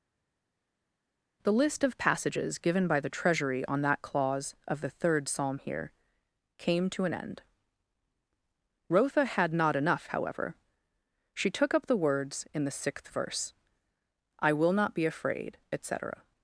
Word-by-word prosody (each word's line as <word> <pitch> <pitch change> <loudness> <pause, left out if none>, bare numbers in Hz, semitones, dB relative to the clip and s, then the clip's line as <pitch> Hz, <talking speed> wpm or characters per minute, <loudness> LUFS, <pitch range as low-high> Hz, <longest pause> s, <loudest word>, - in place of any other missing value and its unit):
The 205 - +4
list 280 +5 +3
of 265 -4 +2
passages - - +1
given 180 +2 +2
by 150 -4 +3
the - - -4
"Treasury" 140 -7 +1
on 140 0 -1
that 145 0 +2
clause 135 0 -1
of 150 -1 -3
the 140 - -3
third 155 -1 +1
psalm 135 -1 -1
here - - -7 0.6
came 175 +2 +1
to 190 -1 -1
an 165 - 0
end. - - -9 1.5
Rotha 270 - +5
had 190 - +1
not 160 -3 +3
enough, 140 - +1
however; - - -4 0.8
she - - +1
took 290 +2 +1
up 315 - +3
the 255 - +3
words 140 -6 0
in 150 -3 -1
the 140 - -3
sixth 140 +1 -5
verse - - -3 0.9
"I 155 - +5
will 165 +4 +4
not 205 0 +2
be 165 -2 +1
afraid," 160 - -3 0.2
et - - -5
cetera. - - -6
160 Hz, 150 wpm, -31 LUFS, 140-195 Hz, 1.5 s, Rotha